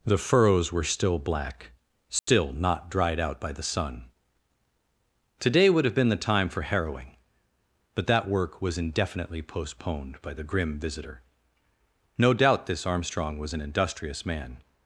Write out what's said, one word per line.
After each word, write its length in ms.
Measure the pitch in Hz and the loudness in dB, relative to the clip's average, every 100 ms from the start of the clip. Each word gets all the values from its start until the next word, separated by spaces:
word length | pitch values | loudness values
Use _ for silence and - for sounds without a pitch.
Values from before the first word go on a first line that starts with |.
The 140 | - 98 | 2 0
furrows 540 | - 131 110 92 85 | 4 6 6 4 2
were 120 | 85 | -2
still 360 | 80 - 98 85 | -2 0 0 0
black, 520 | 71 76 71 - - _ _ _ _ | -2 -2 -4 -10 -20 _ _ _ _
still 420 | - - 117 71 | -6 2 2 2
not 360 | 69 90 85 87 | -2 0 0 -2
dried 300 | 95 85 80 | 0 0 0
out 200 | 78 71 | -4 -4
by 120 | 80 | -8
the 100 | 76 | -6
sun. 440 | - - 76 60 58 _ _ _ _ _ _ _ _ _ _ _ _ _ | -4 -4 -4 -8 -16 _ _ _ _ _ _ _ _ _ _ _ _ _
Today 300 | 127 143 196 | 2 6 6
would 160 | 165 | 6
have 80 | 131 | 2
been 160 | 104 123 | 2 2
the 60 | |
time 340 | 101 - 104 90 | 2 2 2 2
for 140 | 90 | -2
harrowing, 540 | 78 101 80 65 64 _ _ _ _ _ _ _ _ | -2 -2 -2 -6 -12 _ _ _ _ _ _ _ _
but 140 | - 92 | -4 2
that 200 | 117 98 | 2 2
work 340 | 98 87 - | -2 -2 -4
was 180 | 92 85 | -4 -2
indefinitely 640 | 82 78 95 92 85 82 | -2 0 -2 -4 -8 -8
postponed 760 | 80 90 76 - 90 76 67 - | -8 -8 -8 -8 -6 -6 -8 -12
by 100 | - | -12
the 100 | 73 | -10
grim 360 | 76 95 82 76 | -4 -2 -2 -4
visitor. 420 | 80 - - 71 _ _ _ _ _ _ _ _ _ - | -6 -8 -12 -16 _ _ _ _ _ _ _ _ _ 2
No 160 | 120 | 4
doubt 320 | 120 135 113 | 6 4 4
this 200 | - 87 | 0 -4
Armstrong 520 | 92 87 85 - 76 76 | -2 -2 -2 -4 -4 -4
was 160 | 76 | -6
an 80 | 80 | -6
industrious 640 | 73 87 90 - 78 69 | -2 0 0 -2 -10 -8
man. 320 | 90 80 64 62 _ _ | -6 -6 -8 -14 _ _